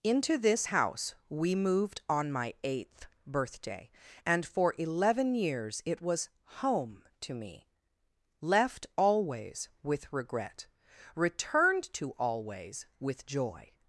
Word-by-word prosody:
Into 275 +8 +3
this 225 0 +4
house - - +1
we 165 +5 +1
moved 195 +1 +1
on 150 -1 +1
my 120 -4 -3
eighth 135 -2 -5 0.2
birthday, 135 -3 -5 0.4
and 170 0 +4
for 180 -1 +2
eleven 210 +11 +2
years 130 - -1
it 170 +1 -2
was 170 -1 0 0.3
"home" 130 - 0 0.2
to - - -7
me, 110 -8 -11 0.8
left 210 +10 +3
always 185 - +2
with 145 0 -3
regret, 135 -4 -5 0.5
returned 320 - +3
to 145 -4 -4
always 110 -5 -4
with 135 -1 -5
joy. 135 -5 -5
165 Hz, 115 wpm, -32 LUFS, 130-210 Hz, 0.8 s, this